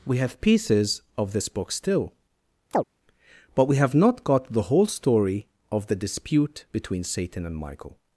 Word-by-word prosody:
We 130 -2 0
have 130 -1 -3
pieces 105 - +3
of 105 -2 -2
this - - -1
book - - -7
still, - - -1 1.4
but 130 0 +4
we 140 - +3
have 140 -2 +3
not 235 +12 +5
got 130 -3 +1
the 110 -1 +1
whole 170 - +4
story 105 - +1 0.2
of 105 -1 -3
the 105 - 0
dispute 145 +10 -2
between 95 -4 -5
Satan 90 0 -5
and 85 -1 -8
Michael. 75 -3 -12
110 Hz, 160 wpm, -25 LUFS, 100-140 Hz, 1.4 s, not